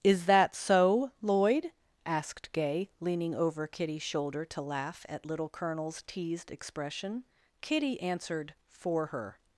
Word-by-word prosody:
"Is 195 Hz, -3 st, +6 dB
that 195 Hz, -1 st, +8 dB
so, 200 Hz, +8 st, +6 dB
Lloyd?" 215 Hz, -, +4 dB, 0.3 s
asked 155 Hz, -2 st, -3 dB
Gay, 160 Hz, +5 st, 0 dB
leaning 170 Hz, -1 st, -1 dB
over 160 Hz, -2 st, 0 dB
Kitty's 155 Hz, -1 st, -4 dB
shoulder 150 Hz, -1 st, -2 dB
to 160 Hz, -, -7 dB
laugh 140 Hz, +2 st, -5 dB
at 150 Hz, 0 st, -9 dB
Little 160 Hz, 0 st, -4 dB
Colonel's 160 Hz, -1 st, -5 dB
teased 170 Hz, -2 st, -6 dB
expression. 195 Hz, -, -7 dB, 0.4 s
Kitty 300 Hz, -4 st, 0 dB
answered 165 Hz, -4 st, -4 dB
for 165 Hz, -3 st, -2 dB
her. -, -, -8 dB
170 Hz, 130 wpm, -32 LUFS, 155-195 Hz, 0.4 s, that